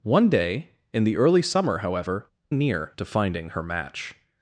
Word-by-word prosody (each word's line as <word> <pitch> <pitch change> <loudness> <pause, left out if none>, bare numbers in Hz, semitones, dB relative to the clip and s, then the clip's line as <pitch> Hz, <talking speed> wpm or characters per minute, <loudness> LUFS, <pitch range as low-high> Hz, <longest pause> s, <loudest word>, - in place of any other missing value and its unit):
One 220 +4 +5
day, 125 - 0 0.2
in 110 - +2
the 110 0 +2
early 175 +1 +6
summer, 175 0 +1
however, 90 +2 -4 0.2
Near 135 - 0
to - - -6
finding 85 -6 -2
her 80 - -5
match. 85 -3 -6
105 Hz, 165 wpm, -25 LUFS, -, 0.2 s, early